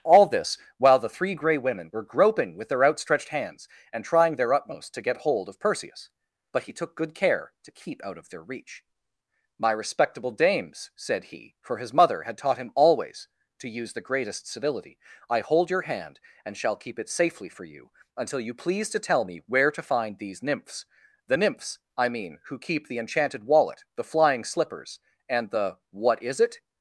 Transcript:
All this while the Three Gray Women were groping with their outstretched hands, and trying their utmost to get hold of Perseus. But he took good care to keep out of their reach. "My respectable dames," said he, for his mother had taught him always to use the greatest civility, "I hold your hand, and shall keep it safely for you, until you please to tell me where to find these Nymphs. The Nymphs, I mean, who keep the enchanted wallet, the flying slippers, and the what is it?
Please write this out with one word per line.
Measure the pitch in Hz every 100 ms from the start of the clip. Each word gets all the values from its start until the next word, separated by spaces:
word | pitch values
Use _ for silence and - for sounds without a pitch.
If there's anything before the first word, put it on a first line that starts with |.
All | - 185
this | 190 110 76 - - _
while | 135 131
the | 113
Three | - 190
Gray | 165 160 151
Women | 127 101 80
were | 110
groping | 107 123 208 214 107 82
with | 110
their | 127
outstretched | 139 156 - 147 -
hands, | 151 98 - - - _
and | 117
trying | - 165 165
their | 143 120
utmost | 143 - 107 -
to | -
get | 113 -
hold | 156 117 95
of | -
Perseus. | 214 190 - - - _ _ _ _
But | 135
he | -
took | - 170
good | - 160
care | - 190 120 - _
to | -
keep | _ - -
out | 98 80
of | -
their | 82
reach. | 85 131 - - _ _ _ _ _ _ _ _
"My | 110
respectable | 110 104 - - - 123
dames," | 110 170 180 82 - -
said | - - 101
he, | - 76 57 _
for | - 110
his | 117
mother | 123 170 90
had | 113
taught | 110 139 127
him | 120
always | - 156 135 78 - - _ _ _
to | 127
use | 113 113
the | -
greatest | - 135 107 - -
civility, | 117 143 117 76 _ - - -
"I | 117
hold | - 160 175
your | 185
hand, | 156 113 78 67 - _
and | 107 101
shall | 117
keep | 101 - 117
it | -
safely | - 170 - 95
for | -
you, | 82 73 - _ _ -
until | 117 139
you | 113
please | 120 170 196 220
to | 208
tell | - 143
me | 95 85
where | - 127 143
to | 156
find | - 123 110 95
these | 101 90
Nymphs. | 135 135 - - - _ _ _ _
The |
Nymphs, | 139 196 - - - _ -
I | 123
mean, | 120 90 73
who | - 135
keep | - 156 -
the | 117
enchanted | 113 160 143 127
wallet, | 107 156 101 - _
the | -
flying | - 160 156 127
slippers, | 110 170 156 85 - - _ _ -
and | 123 107
the | 110 98 92 _
what | 98 120 113
is | 120 135
it? | 233 - _ _